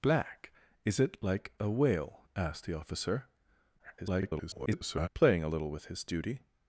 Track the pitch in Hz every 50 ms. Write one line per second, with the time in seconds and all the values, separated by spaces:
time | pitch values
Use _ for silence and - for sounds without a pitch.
0 | - 131 165 143 - - - _ - - _ - - _ _ _ _ 113 98 -
1 | 131 - - - - 95 95 101 - - _ _ 107 104 107 123 147 135 101 80
2 | 71 - - - - _ _ - 90 78 80 - - - 85 78 80 - 87 -
3 | - - 101 131 - _ _ _ _ _ _ _ _ _ _ _ _ - - -
4 | 92 98 92 92 104 - 80 73 - 82 - - - - - - - - - 82
5 | 82 85 _ - 165 139 98 85 78 78 80 80 78 76 76 76 - - 95 -
6 | - - 87 82 78 104 135 135 _ _ _ _ _